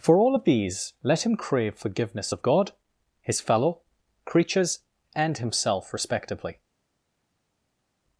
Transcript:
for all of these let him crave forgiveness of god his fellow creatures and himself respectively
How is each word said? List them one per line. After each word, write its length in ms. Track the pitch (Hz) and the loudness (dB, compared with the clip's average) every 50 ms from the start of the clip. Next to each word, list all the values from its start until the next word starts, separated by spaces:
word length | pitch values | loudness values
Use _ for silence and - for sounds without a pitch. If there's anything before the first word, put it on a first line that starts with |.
for 160 | - - 160 | 6 6 6
all 180 | 190 220 262 269 | 6 6 2 0
of 120 | 262 - | 2 2
these 480 | 175 139 110 101 92 92 - - - _ _ - | 2 2 2 2 -2 -4 -8 -10 -12 _ _ 0
let 220 | 127 156 165 - | 0 0 0 0
him 100 | 226 233 | -2 -2
crave 400 | - - - 143 127 113 104 98 | -2 -2 -2 0 0 0 -2 -4
forgiveness 560 | - - 110 95 - 120 107 - 107 95 - | -6 -8 -6 -4 -4 -4 -4 -4 -8 -6 -6
of 140 | 101 - | -6 -2
god 300 | - 123 139 180 202 - - _ _ _ _ _ _ _ _ _ | 0 2 2 2 2 -2 -6 _ _ _ _ _ _ _ _ _
his 180 | _ - 110 - | _ -4 -4 -4
fellow 400 | - - 117 110 131 165 175 _ _ _ _ _ _ _ _ _ _ | 0 0 2 2 2 0 -2 _ _ _ _ _ _ _ _ _ _
creatures 540 | - - 170 175 - - 196 180 170 - - _ _ _ _ _ _ _ | 0 2 2 2 2 0 0 0 0 -2 -8 _ _ _ _ _ _ _
and 240 | 151 156 160 151 | -2 -2 -2 -2
himself 560 | - 117 117 - - - 117 101 95 - - - | -4 -4 -4 -4 -2 0 0 -2 -2 -4 -8 -8
respectively 640 | 107 - - 120 110 - - 101 - - 101 - _ _ _ _ _ _ _ _ _ _ _ _ _ _ _ _ _ _ _ _ _ _ _ _ _ _ _ _ _ _ _ _ | -8 -4 -4 -4 -4 -4 -6 -10 -8 -8 -12 -12 _ _ _ _ _ _ _ _ _ _ _ _ _ _ _ _ _ _ _ _ _ _ _ _ _ _ _ _ _ _ _ _